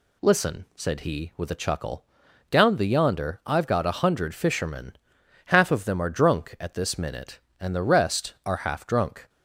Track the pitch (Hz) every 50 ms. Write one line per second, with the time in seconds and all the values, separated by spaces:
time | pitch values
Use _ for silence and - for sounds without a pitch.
0 | _ _ _ _ - 202 202 - - 82 76 - 92 _ _ - - - 78 71
1 | - 85 76 73 80 85 _ - 87 76 85 - - - 76 - - 57 64 -
2 | _ _ _ _ _ _ _ _ _ _ - 151 208 233 208 127 101 98 113 147
3 | 165 139 92 78 73 76 95 - _ - 143 165 160 - 101 87 82 87 87 -
4 | - 185 180 117 87 78 - - - 165 - - - 82 73 65 62 64 - _
5 | _ _ _ _ _ _ _ _ _ - 180 180 180 - 156 107 98 107 95 90
6 | 85 87 80 - 143 170 135 82 - - - _ - 87 _ 90 92 - - -
7 | 82 71 65 64 65 - - _ _ _ _ _ 95 92 92 90 90 117 175 165
8 | 95 80 - - - - - _ _ 98 92 - - 80 73 - - - 117 120
9 | 98 76 - - - _ _ _